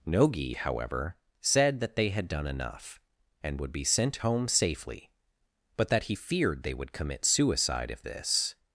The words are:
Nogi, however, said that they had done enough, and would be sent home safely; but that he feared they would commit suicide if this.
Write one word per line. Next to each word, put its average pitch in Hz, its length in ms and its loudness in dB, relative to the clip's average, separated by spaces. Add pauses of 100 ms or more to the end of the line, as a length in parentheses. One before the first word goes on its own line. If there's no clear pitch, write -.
Nogi, 82 480 2
however, 64 640 -4 (240)
said 139 380 4
that 117 160 -4
they 110 140 4
had 98 180 -2
done 76 200 -2
enough, 65 520 -6 (440)
and 71 160 -4
would 71 120 -4
be 71 120 -6
sent 120 340 2
home 120 300 0
safely; - 640 0 (640)
but 113 120 0
that 113 140 2
he 104 120 -2
feared 98 480 0
they 65 100 -4
would 65 200 -8
commit 71 320 -4
suicide 62 680 2
if - 120 -12
this. - 540 -4 (200)